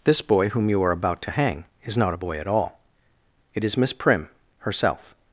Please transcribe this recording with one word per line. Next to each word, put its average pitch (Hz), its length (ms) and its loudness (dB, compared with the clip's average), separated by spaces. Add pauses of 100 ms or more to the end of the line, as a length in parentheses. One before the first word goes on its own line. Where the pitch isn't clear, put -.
This 151 180 2
boy 101 280 2
whom 107 200 0
you 101 140 2
are 90 80 2
about 87 320 -2
to 101 80 -8
hang 98 360 -2 (180)
is 110 140 -4
not 98 160 2
a 82 60 -4
boy 87 220 -6
at 78 100 -8
all 104 280 -2 (760)
it 107 100 -2
is 110 140 -2
Miss 127 160 0
Prim, 92 340 0 (320)
herself. - 540 -4 (180)